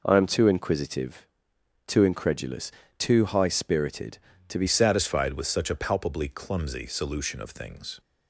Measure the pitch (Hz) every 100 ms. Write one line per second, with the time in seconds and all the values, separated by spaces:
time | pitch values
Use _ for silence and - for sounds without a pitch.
0 | - 98 95 - 110 92 - 76 71 67
1 | 65 - _ _ _ _ _ _ - 110
2 | 95 87 85 78 65 64 - - _ _
3 | - 117 104 104 92 - - 82 73 -
4 | 55 - _ _ _ 90 92 - 107 98
5 | - 73 69 69 - 90 82 82 - 98
6 | - 73 73 - - 95 76 64 60 -
7 | 71 73 - 62 53 - - - - -
8 | _ _